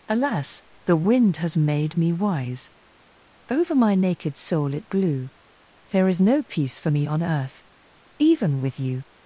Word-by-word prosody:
Alas, 215 Hz, -, -1 dB, 0.2 s
the 175 Hz, -, +5 dB
wind 205 Hz, 0 st, +3 dB
has 170 Hz, 0 st, -3 dB
made 150 Hz, +1 st, 0 dB
me 170 Hz, 0 st, +2 dB
wise, 155 Hz, -10 st, -2 dB, 0.8 s
Over 330 Hz, +4 st, 0 dB
my 225 Hz, -5 st, +5 dB
naked 180 Hz, -6 st, -1 dB
soul 145 Hz, -5 st, 0 dB
it 150 Hz, -, -7 dB
blew, 150 Hz, -10 st, -1 dB, 0.6 s
There 190 Hz, -2 st, +3 dB
is 185 Hz, 0 st, +2 dB
no 260 Hz, +10 st, +5 dB
peace 145 Hz, -, -3 dB
for 165 Hz, -, -2 dB
me 145 Hz, -1 st, +1 dB
on 155 Hz, +2 st, -1 dB
earth 145 Hz, -6 st, -4 dB, 0.5 s
Even 220 Hz, -, +3 dB
with 135 Hz, 0 st, -4 dB
you. 130 Hz, 0 st, -4 dB
165 Hz, 155 wpm, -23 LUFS, 145-195 Hz, 0.8 s, the